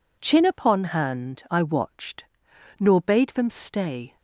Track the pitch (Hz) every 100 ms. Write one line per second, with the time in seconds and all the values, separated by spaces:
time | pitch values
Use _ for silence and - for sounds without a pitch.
0 | _ _ - 302 359 - 240 190 185 165
1 | 139 127 127 131 - 175 160 151 - _
2 | - - _ _ _ _ - _ 202 180
3 | 185 214 262 - 240 - - 208 180 123
4 | 120 _